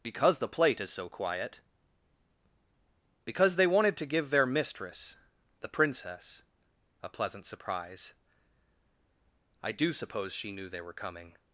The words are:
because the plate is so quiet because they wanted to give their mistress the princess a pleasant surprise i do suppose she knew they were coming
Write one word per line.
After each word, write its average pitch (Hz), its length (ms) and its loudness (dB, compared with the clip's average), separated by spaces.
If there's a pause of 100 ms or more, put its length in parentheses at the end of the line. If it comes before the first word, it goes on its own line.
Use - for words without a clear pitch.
because 147 360 4
the 113 80 0
plate 156 320 4
is 98 120 -4
so 90 180 -6
quiet 90 520 -4 (1600)
because 180 300 4
they 185 120 6
wanted 196 300 4
to 156 80 -4
give 143 240 0
their 139 160 6
mistress 127 720 -4 (420)
the - 100 -10
princess - 720 -2 (580)
a - 80 -10
pleasant 98 360 -4
surprise 92 680 -6 (1500)
i 110 100 -4
do 151 200 0
suppose 101 420 -6
she 104 180 -8
knew 98 180 -10
they 87 120 -8
were 85 120 -12
coming 85 420 -10 (180)